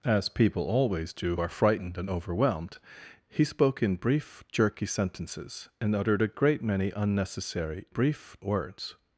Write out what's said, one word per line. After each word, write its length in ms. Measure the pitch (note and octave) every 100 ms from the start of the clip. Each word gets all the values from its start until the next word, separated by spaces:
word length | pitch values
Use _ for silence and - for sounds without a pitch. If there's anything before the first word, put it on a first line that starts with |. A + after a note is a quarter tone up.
As 260 | C3 G#2+ -
people 340 | - A2 G2
always 500 | D2+ A#2 C3 E2+ E2
do 240 | - F2 E2+
are 100 | E2+
frightened 500 | - G#2+ G#2 F2+ F2+
and 120 | F#2+
overwhelmed, 720 | F2+ F2 F2 C3 D#2+ E2+ - - - - - _
he 160 | -
spoke 380 | D3+ - C#3 -
in 140 | G#2+ F2+
brief, 480 | A#2 D3 - - -
jerky 340 | - G#2+ - G#2
sentences 840 | - F#2+ - E2+ - - - - _
and 160 | G#2+ G#2
uttered 260 | G2+ G2+
a 60 | G#2+
great 340 | - C#3 D3+
many 300 | A2+ G2 G2
unnecessary, 960 | G2+ G#2 G2+ F#2+ - - F2+ D#2+ E2+ -
brief 480 | - C#3 D3 - -
words. 520 | G2 G2+ D#2 - - - _